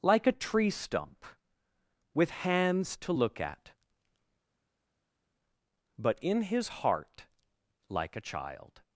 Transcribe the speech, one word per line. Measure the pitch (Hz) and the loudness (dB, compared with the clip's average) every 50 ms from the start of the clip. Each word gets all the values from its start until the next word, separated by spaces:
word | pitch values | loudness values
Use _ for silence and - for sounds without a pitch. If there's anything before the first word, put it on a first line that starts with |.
| - | 6
Like | 185 214 226 - | 4 4 6 4
a | 262 | 2
tree | - - - - - 220 214 208 | 2 2 -6 0 2 2 2 2
stump | - - - - - 85 73 - - _ - - - _ _ _ _ _ _ _ _ _ _ _ _ _ _ _ _ | 0 -2 -6 -4 -4 -4 -4 -6 -16 _ -20 -20 -20 _ _ _ _ _ _ _ _ _ _ _ _ _ _ _ _
with | 147 170 165 | 2 2 2
hands | - - - 180 180 180 185 180 180 185 180 - - | 0 -4 -2 0 2 4 4 4 2 2 0 -4 -8
to | - - - | -10 -4 -2
look | 175 135 120 107 - - | 2 2 2 0 0 -4
at, | 85 73 73 _ _ - _ _ _ _ _ _ _ _ _ _ _ _ _ _ _ _ _ _ _ _ _ _ _ _ _ _ _ _ _ _ _ _ _ _ _ _ _ _ _ _ _ _ _ _ _ | -6 -6 -6 _ _ -20 _ _ _ _ _ _ _ _ _ _ _ _ _ _ _ _ _ _ _ _ _ _ _ _ _ _ _ _ _ _ _ _ _ _ _ _ _ _ _ _ _ _ _ _ _
but | - 110 120 104 - | -2 0 0 0 0
in | - 170 202 233 220 | 0 0 0 0 0
his | 180 220 247 226 | 0 -2 -2 -2
heart | - - - - 123 90 78 - _ _ - - _ _ _ _ _ _ _ _ _ _ _ _ _ | -4 -10 -2 0 0 0 0 -2 _ _ -20 -20 _ _ _ _ _ _ _ _ _ _ _ _ _
like | 98 85 82 80 - | -4 -4 -4 -4 -8
a | 113 | -12
child. | - - - 76 69 71 67 - - - _ - _ _ _ | -12 -8 -8 -8 -8 -8 -12 -14 -18 -20 _ -20 _ _ _